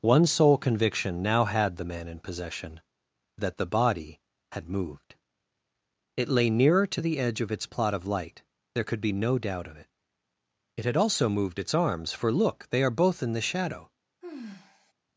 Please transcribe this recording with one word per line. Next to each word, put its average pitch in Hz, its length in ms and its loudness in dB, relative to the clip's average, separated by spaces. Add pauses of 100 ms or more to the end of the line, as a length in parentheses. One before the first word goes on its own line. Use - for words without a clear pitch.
One 131 240 6
sole 147 320 6
conviction 107 640 0
now 110 240 2
had 101 300 0
the 85 100 -6
man 85 220 -8
in 85 140 -12
possession: 82 600 -10 (560)
that 98 200 -4
the 92 100 -2
body 90 520 0 (320)
had 85 160 -8
moved. 85 460 -6 (1040)
It 123 100 -2
lay 120 220 4
nearer 151 380 4
to - 140 -4
the 160 180 -2
edge 120 200 -2
of 110 120 -2
its 104 160 -6
plot 107 280 -2
of 92 140 -4
light, 90 340 -4 (320)
there 113 120 -2
could 110 160 -4
be 107 100 0
no 113 260 0
doubt 92 300 -6
of 76 80 -16
it. - 120 -20 (880)
It 107 80 -6
had 120 100 0
also 180 320 2
moved 101 320 0
its - 140 -4
arms, 107 400 -2
for, 113 180 -2
look, 185 380 0
they 127 120 0
are 127 200 0
both 180 200 2
in 117 120 -2
the 113 80 -2
shadow! 160 500 -6 (1300)